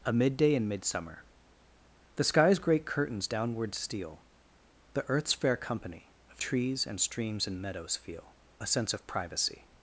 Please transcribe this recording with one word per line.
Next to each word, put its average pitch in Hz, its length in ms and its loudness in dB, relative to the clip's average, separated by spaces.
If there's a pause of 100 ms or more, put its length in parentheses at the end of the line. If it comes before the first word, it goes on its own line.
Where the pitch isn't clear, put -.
A 127 80 0
Midday 135 440 4
in 113 120 2
Midsummer 92 580 -4 (880)
The 147 80 0
sky's 170 340 6
great 156 300 2
curtains 135 400 -2
downward 113 500 -2
steal, 85 480 -8 (720)
The 139 160 0
earth's 147 240 0
fair 127 240 2
company - 560 -8 (180)
Of - 100 -14
trees 127 520 -2
and 98 120 -6
streams 107 460 -2
and 92 160 -6
meadows 92 340 -4
feel - 380 -14 (260)
A 107 60 -8
sense 113 260 0
of - 140 -6
privacy. - 640 -4 (140)